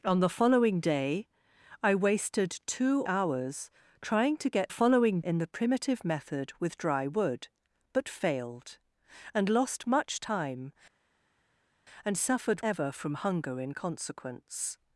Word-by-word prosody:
On 185 -1 +3
the 185 0 +5
following 235 -2 +5
day 155 - 0 0.6
I 200 -2 +6
wasted 200 -1 +1
two 270 +1 +1
hours 150 - -2 0.3
trying 245 +7 +2
to 275 - -1
get 195 -6 -1
following 235 -5 +5
in 170 -1 0
the 165 0 -2
primitive 250 - 0
method 145 -4 -4
with 170 -1 -3
dry 140 -5 0
wood, 210 +9 -2 0.4
but 260 0 0
failed, 125 -8 -4 0.6
and 205 -1 +2
lost 245 +2 +1
much 280 +4 +1
time, 140 - -4 1.3
and 205 -2 -1
suffered 235 +2 +1
ever 160 -11 -1
from 145 +1 -5
hunger 155 -8 -3
in 135 +2 -6
consequence. 150 -8 -6
185 Hz, 130 wpm, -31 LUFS, 145-230 Hz, 1.3 s, I